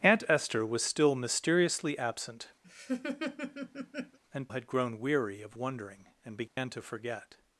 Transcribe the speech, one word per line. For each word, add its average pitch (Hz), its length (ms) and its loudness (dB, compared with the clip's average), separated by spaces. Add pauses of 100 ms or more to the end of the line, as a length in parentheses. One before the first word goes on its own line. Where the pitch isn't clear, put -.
Aunt 214 240 8
Esther 135 380 4
was 113 180 0
still 147 300 6
mysteriously 160 840 2
absent, 117 520 -6 (1800)
and 135 180 -8
had 123 160 -6
grown 123 320 0
weary 113 440 0
of 107 120 -16
wondering 113 520 -8 (180)
and 107 120 -12
began 120 340 -6
to 117 100 -10
forget. 113 560 -10 (240)